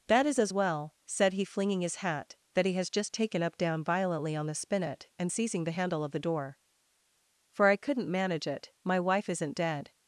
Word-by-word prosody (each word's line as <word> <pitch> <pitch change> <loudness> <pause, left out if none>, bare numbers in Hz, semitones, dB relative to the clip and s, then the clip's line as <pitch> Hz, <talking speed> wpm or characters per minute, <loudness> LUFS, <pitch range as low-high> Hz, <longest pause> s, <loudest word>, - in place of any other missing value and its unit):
That 240 +5 +7
is 295 -2 +2
as 210 -5 +3
well!' 165 -6 0
said 195 -3 +3
he, 195 0 0
flinging 195 0 -1
his 175 -1 -2
hat 170 -7 -4 0.2
that 185 0 +5
he 190 - +2
has 180 -1 -1
just 205 0 -1
taken 215 -5 0
up 170 - -2
down 160 -2 0
violently 170 -2 0
on 150 0 -3
the 155 - -4
spinet 165 -4 -3
and 175 0 -1
seizing 210 -2 -1
the 170 - -2
handle 170 -3 -1
of 145 - -6
the 155 - -3
door.' 145 -4 -3 0.9
For 200 -1 +6
I 200 - +8
couldn't 235 - -2
manage 180 -4 0
it. 145 -2 -6
My 185 0 +2
wife 190 +2 +2
isn't 165 -5 -3
dead.' 165 -5 -2
180 Hz, 215 wpm, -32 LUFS, 160-200 Hz, 0.9 s, I